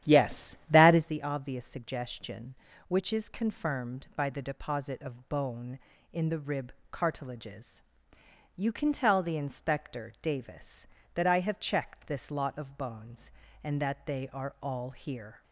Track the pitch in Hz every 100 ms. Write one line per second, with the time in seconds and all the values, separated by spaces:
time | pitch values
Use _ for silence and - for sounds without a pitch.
0 | - 147 107 - - - - 156 165 165
1 | 156 156 147 143 139 127 - 135 117 127
2 | 120 - - 104 123 - - - - 185
3 | - 220 - - 226 - 160 135 120 127
4 | - - 143 139 127 135 - 143 135 135
5 | 139 120 - 147 135 117 123 131 - -
6 | _ 170 160 160 143 143 123 - - -
7 | 170 - 131 117 110 98 - - _ _
8 | _ - - - _ - 208 - 294 277
9 | 247 190 170 156 143 - - 151 - 123
10 | 110 - 160 139 - 85 - - - -
11 | - - 175 180 185 196 - 180 - -
12 | - 143 - 143 139 - 139 139 131 113
13 | 113 117 - - - - 143 147 139 139
14 | - 135 131 135 135 - 139 127 127 127
15 | - 127 107 110 _